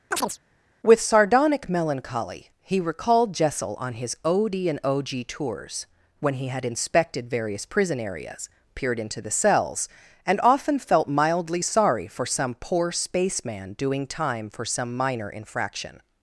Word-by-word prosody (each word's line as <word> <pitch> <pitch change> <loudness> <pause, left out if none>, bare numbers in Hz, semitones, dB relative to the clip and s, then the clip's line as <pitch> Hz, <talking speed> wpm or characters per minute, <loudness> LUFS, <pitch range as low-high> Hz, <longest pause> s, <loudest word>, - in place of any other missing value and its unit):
With 225 0 +9
sardonic 250 +5 +5
melancholy, 130 - -3
he 190 +1 -1
recalled 230 +6 +2
jessel 150 -9 -1
on 125 -1 -5
his 120 -2 -5
O 195 +7 +3
D 190 -3 -2
and 145 -4 -3
O 135 +1 +1
G 130 -2 -5
tours - - -7 0.3
when 145 -2 0
he 130 0 -6
had 130 0 -6
inspected 120 +2 0
various 110 -4 -3
prison 180 - 0
areas, 100 -4 -9 0.3
peered 125 -3 -2
into 110 +1 -6
the 110 0 -11
cells, - - +3 0.4
and 185 +4 +2
often 275 +5 +5
felt 165 -10 +3
mildly 165 +4 +1
sorry 205 +4 +2
for 130 - -6
some 130 -1 -1
poor 175 -1 -1
spaceman 120 - -2
doing 135 +4 -3
time 125 -9 -4
for 120 +3 -9
some 120 +3 -2
minor 125 -5 -2
infraction. 105 0 -7
140 Hz, 150 wpm, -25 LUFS, 120-180 Hz, 0.4 s, With